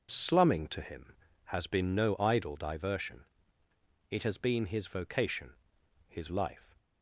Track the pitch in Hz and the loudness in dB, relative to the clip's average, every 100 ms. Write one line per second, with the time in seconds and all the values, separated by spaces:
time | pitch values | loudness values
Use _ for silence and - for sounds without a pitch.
0 | - - - 170 175 85 78 - 87 69 | -4 -4 4 6 6 6 -2 -6 -8 -12
1 | - - _ _ - 92 - 98 92 95 | -16 -20 _ _ -6 -4 0 0 2 2
2 | 110 98 104 117 78 73 76 80 95 98 | 2 4 2 2 0 -6 -6 -4 -4 -4
3 | - - - _ _ _ _ _ _ _ | -6 -12 -20 _ _ _ _ _ _ _
4 | _ 107 113 95 123 120 101 107 95 95 | _ -2 -2 0 0 0 0 -4 -4 -6
5 | 87 - 110 - 69 - _ _ _ _ | -4 -2 -2 -4 -10 -20 _ _ _ _
6 | _ - 78 92 92 - - _ _ _ | _ -10 -6 -4 -4 -6 -20 _ _ _